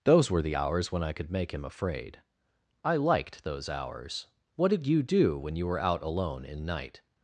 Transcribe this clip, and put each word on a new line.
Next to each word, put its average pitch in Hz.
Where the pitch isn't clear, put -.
Those 156
were 85
the 78
hours 71
when 85
I 78
could 78
make 92
him 73
afraid 69
I 165
liked 143
those 71
hours" 65
"What 180
did 175
you 151
do 123
when 76
you 87
were 87
out 87
alone 78
in 73
night?" 73